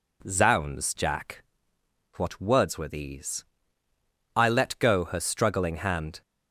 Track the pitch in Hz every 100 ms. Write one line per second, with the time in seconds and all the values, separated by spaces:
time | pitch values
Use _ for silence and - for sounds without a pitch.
0 | _ _ - 95 107 110 73 69 - -
1 | 82 71 - - _ _ _ _ _ _
2 | _ - 87 - 95 131 87 - 76 76
3 | 71 67 - - _ _ _ _ _ _
4 | _ _ _ - 117 120 127 - 127 95
5 | 85 87 - - 110 98 87 82 98 85
6 | 78 - _ _ _